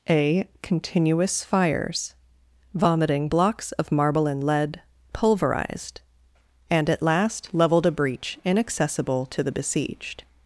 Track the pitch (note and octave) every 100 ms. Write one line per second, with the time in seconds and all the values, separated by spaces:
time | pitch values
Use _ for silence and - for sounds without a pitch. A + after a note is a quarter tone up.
0 | - D#3+ D3 F3+ - _ - E3 - F3+
1 | D#3+ D#3+ F#3+ - - F#3+ F3 - - E3+
2 | - _ _ _ _ _ _ F3 F3 E3
3 | D#3 C#3+ D3 D#3+ F#3+ A3 - - - D3
4 | D3 D3+ D3+ C#3 C#3+ D3+ D3+ D3+ _ _
5 | _ - A3 G#3 C#3+ - - - - -
6 | _ _ _ _ _ _ _ E3 D3+ D3
7 | D#3+ D#3+ A3 - - E3 E3 E3+ F3 D#3+
8 | C#3 A#2+ - - F#3 F#3+ A#3 - D3 -
9 | C#3 C3 C3 - C#3+ C3 C#3 D#3 C#3 -
10 | - - - _